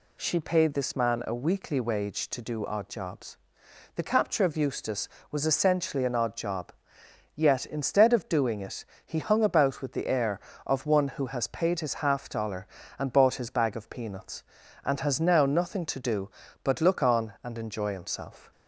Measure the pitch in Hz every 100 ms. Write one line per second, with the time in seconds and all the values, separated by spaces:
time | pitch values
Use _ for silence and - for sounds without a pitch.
0 | _ _ - 175 - 165 160 143 135 139
1 | 123 120 - 120 143 190 - 139 113 107
2 | 101 - - - 113 113 104 107 98 113
3 | 92 104 - - _ _ - - - -
4 | 165 254 - - 185 156 147 - - 104
5 | - - - 151 156 156 190 185 - 143
6 | 127 120 117 - 107 95 87 - _ -
7 | - - _ - 151 131 - 151 139 196
8 | 220 226 - 156 127 104 98 - - -
9 | _ 160 - 214 214 165 139 - 127 -
10 | - 127 113 98 - - - 131 147 151
11 | 139 - 131 131 - - 170 170 151 -
12 | 143 139 - 123 107 92 95 - - -
13 | 135 139 131 - 120 127 113 110 - -
14 | 113 95 - - _ - - - - 139
15 | 147 131 165 170 139 151 175 190 160 147
16 | 123 104 95 - - _ - 131 165 -
17 | 131 117 113 - 123 117 113 107 104 95
18 | 85 - 85 - - _